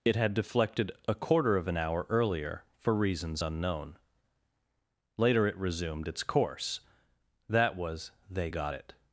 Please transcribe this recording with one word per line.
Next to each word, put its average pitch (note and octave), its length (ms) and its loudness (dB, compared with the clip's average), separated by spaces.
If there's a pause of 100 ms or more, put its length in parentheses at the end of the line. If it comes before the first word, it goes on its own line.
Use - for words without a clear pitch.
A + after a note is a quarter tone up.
It A2+ 120 4
had A2 180 2
deflected G#2+ 580 0 (160)
a A2 60 0
quarter C#3 440 2
of F2 100 -2
an F2 100 0
hour E2 320 -2
earlier G2 540 -2 (160)
for A2+ 160 0
reasons E2 480 0
unknown. D#2+ 560 -4 (1200)
Later A2+ 300 4
it G2+ 100 -2
resumed E2+ 500 -4
its - 160 -6
course. - 580 -2 (680)
That A2+ 260 2
was E2+ 380 -6 (180)
they F2 200 -2
got D2 260 -4
it." - 220 -12 (180)